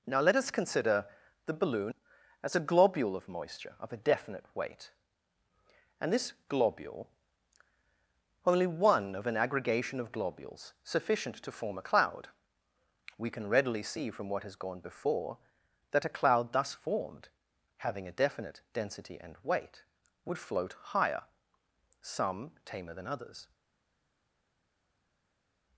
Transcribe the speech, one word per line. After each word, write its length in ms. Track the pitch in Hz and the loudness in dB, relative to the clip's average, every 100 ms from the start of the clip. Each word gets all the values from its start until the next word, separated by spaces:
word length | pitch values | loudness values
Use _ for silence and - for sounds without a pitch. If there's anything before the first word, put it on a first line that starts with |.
| - | 2
Now 140 | 135 | 4
let 140 | 156 | 6
us 140 | 262 262 | 6 2
consider 560 | - 175 143 110 101 101 - _ _ | -2 2 2 4 2 0 -18 _ _
the 80 | - | -8
balloon 400 | 156 185 110 101 - _ - - _ | 0 2 2 0 -4 _ -20 -20 _
as 140 | - | -2
a 100 | 175 | -2
globule 500 | 151 170 196 170 110 | 4 8 8 6 0
of 140 | 92 - | 0 -6
moisture 460 | 85 73 - - - | -8 -8 -12 -14 -10
of 140 | - | -10
a 40 | 113 | -2
definite 480 | 147 - - 95 - | 2 2 0 -12 -8
weight, 360 | 202 - - - _ _ _ _ _ _ _ _ - _ _ | -6 -6 -6 -20 _ _ _ _ _ _ _ _ -20 _ _
and 120 | 151 | -2
this 220 | 240 - - _ | 0 -2 -12 _
globule 580 | 143 113 82 71 - - _ _ _ _ _ _ _ _ _ _ _ _ _ | 2 2 2 -12 -12 -14 _ _ _ _ _ _ _ _ _ _ _ _ _
only 220 | - 180 | 2 4
one 480 | 185 160 208 147 98 | 2 4 4 4 0
of 140 | 95 117 | -2 -2
an 100 | 110 | 2
aggregation 640 | 123 139 123 117 113 135 | 2 2 2 0 0 -6
of 120 | 113 | -6
globules 640 | 113 92 76 67 - - _ | -2 -4 -4 -14 -14 -18 _
sufficient 520 | - 165 - 214 127 | -4 -4 0 -2 -2
to 160 | 107 - | -8 -12
form 260 | - 110 95 | -6 -6 -6
a 60 | |
cloud. 460 | - 208 107 85 - _ _ _ _ _ _ _ - - | 2 4 4 -2 -16 _ _ _ _ _ _ _ -20 -6
We 100 | 113 | -6
can 180 | 113 101 | -4 2
readily 360 | 120 131 110 | 4 4 -2
see 260 | 104 165 127 | -4 -6 -6
from 180 | 101 98 | -6 -4
what 140 | 98 | -4
has 140 | 101 | -4
gone 240 | 95 92 90 | -8 -8 -8
before 580 | 87 - 143 117 82 120 _ _ _ _ _ | -12 -4 -2 -2 -4 -10 _ _ _ _ _
that 140 | 143 | 0
a 100 | 160 | 0
cloud 360 | - 143 120 117 | 2 6 6 4
thus 220 | 131 139 | 0 0
formed, 560 | - - 202 - - - _ _ _ _ _ | -6 -4 -2 -4 -10 -20 _ _ _ _ _
having 300 | 123 101 92 | -4 -4 -8
a 100 | 87 | 0
definite 440 | 139 - 90 - _ | 0 0 -10 -12 _
density 460 | 113 104 - - 90 | -6 -6 -8 -12 -14
and 140 | 85 - | -14 -10
weight, 400 | 135 170 151 - _ _ _ _ | -2 -2 -2 -20 _ _ _ _
would 140 | - 170 | -8 -8
float 380 | - 98 92 - | -2 -2 -2 -8
higher 420 | - 202 120 67 - _ _ _ _ _ _ _ | -4 0 0 -2 -8 _ _ _ _ _ _ _
some 500 | - - 104 92 147 - | -10 -2 -2 -2 -8 -14
tamer 300 | - 101 85 | -12 -10 -10
than 140 | 85 95 | -10 -8
others. 420 | 135 123 - - _ _ _ _ _ _ _ _ _ _ _ _ _ _ _ _ _ _ _ _ _ _ | -8 -8 -16 -20 _ _ _ _ _ _ _ _ _ _ _ _ _ _ _ _ _ _ _ _ _ _